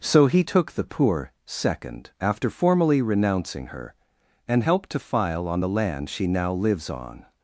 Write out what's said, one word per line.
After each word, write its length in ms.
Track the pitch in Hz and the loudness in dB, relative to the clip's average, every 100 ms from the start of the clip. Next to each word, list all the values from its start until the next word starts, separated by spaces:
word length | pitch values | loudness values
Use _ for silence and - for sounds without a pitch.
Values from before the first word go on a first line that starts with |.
So 220 | - 156 | 4 6
he 180 | 139 175 | 6 4
took 300 | 170 185 - | 2 0 0
the 140 | - 92 | -6 -8
poor 460 | - 131 80 65 _ | 0 2 2 -6 _
"second," 680 | - - 117 80 64 60 - _ | -16 -4 -2 -2 -8 -12 -16 _
after 280 | 98 - 123 | -4 -2 -4
formally 520 | - 175 180 165 143 | 0 2 4 4 2
renouncing 680 | 113 101 104 95 - 76 65 | 2 2 2 0 -4 -10 -10
her, 260 | 65 58 _ _ _ _ _ - | -12 -14 _ _ _ _ _ -2
and 160 | 120 | 0
helped 300 | 113 185 - | 2 0 -2
to 80 | 143 | -8
file 500 | - 120 92 82 87 | -2 -2 0 -2 -2
on 140 | 87 | 0
the 80 | 92 | 0
land 400 | 104 104 71 73 | 0 -2 -4 -8
she 180 | - 92 | -4 -2
now 260 | 92 90 | 0 0
lives 360 | 92 107 95 76 | 0 0 -2 -4
on. 360 | 65 62 60 - _ | -8 -10 -16 -20 _